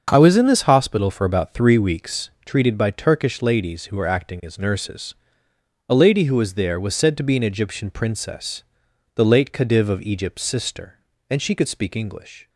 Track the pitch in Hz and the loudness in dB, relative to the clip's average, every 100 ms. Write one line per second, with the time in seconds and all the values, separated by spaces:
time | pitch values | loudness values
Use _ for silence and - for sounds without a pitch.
0 | - 143 165 202 254 254 - 135 - 107 | 4 6 6 6 4 2 4 2 2 -2
1 | 98 - 95 92 - - 120 117 98 80 | -2 -2 0 0 -2 2 4 4 2 -4
2 | - - - _ - 139 123 107 107 - | -6 -12 -12 _ -4 0 0 0 -4 0
3 | - 151 131 - 120 117 90 85 - 98 | 0 0 -2 -2 -2 0 -2 -10 -10 -6
4 | 87 92 - 90 82 - 98 101 - - | -2 -4 -6 -14 -14 -6 -4 -4 -6 -14
5 | - - _ _ _ _ _ _ - 127 | -16 -18 _ _ _ _ _ _ 0 4
6 | 185 208 151 127 107 92 90 85 98 - | 6 4 0 0 0 -2 -2 -2 -4 0
7 | 160 151 139 131 110 101 104 - 101 - | 0 0 -2 0 -2 -2 -6 -6 -10 -6
8 | 113 110 - - - - _ _ _ _ | -6 -4 -8 -10 -12 -12 _ _ _ _
9 | _ - 110 120 139 - 123 113 104 95 | _ 0 4 4 2 -4 2 2 2 -2
10 | 104 98 92 - - 123 - - 90 _ | -4 -4 -6 -6 -6 -6 -6 -12 -18 _
11 | _ _ _ 143 - - 160 - 98 110 | _ _ _ -4 -4 -2 -2 -2 -6 -4
12 | 107 - - - _ | -8 -10 -18 -20 _